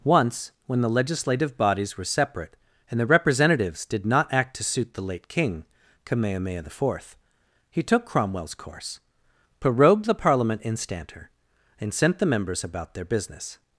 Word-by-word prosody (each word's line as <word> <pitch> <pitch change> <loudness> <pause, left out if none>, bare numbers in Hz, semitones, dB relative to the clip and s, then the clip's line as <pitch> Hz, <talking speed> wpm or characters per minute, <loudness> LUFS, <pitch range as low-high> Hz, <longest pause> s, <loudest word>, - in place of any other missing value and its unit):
Once, 135 -6 +3
when 125 -1 -1
the 115 -2 +1
legislative 130 +1 0
bodies 100 -1 +1
were 95 - -8
separate - - -2 0.3
and 120 - -3
the 115 - +2
Representatives 150 - +4
did 110 -2 -5
not 140 +6 +3
act 130 0 +1
to 110 - -7
suit 120 +1 -1
the 95 - -8
late 95 -2 -8
King 90 - -2 0.4
(Kamehameha 95 -5 -3
the 75 - -15
Fourth), - - -4 0.5
he 165 -1 -2
took 235 +1 +2
Cromwell's 95 - -2
course, - - -11 0.6
prorogued 150 - +6
the 225 -3 +2
Parliament 120 - +2
instanter 110 -8 -7 0.5
and 105 -1 -5
sent 165 +4 +3
the 205 - +1
members 100 - -1
about 85 -3 -9
their 90 -2 -9
business. 105 0 -5
115 Hz, 155 wpm, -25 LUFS, 95-145 Hz, 0.6 s, prorogued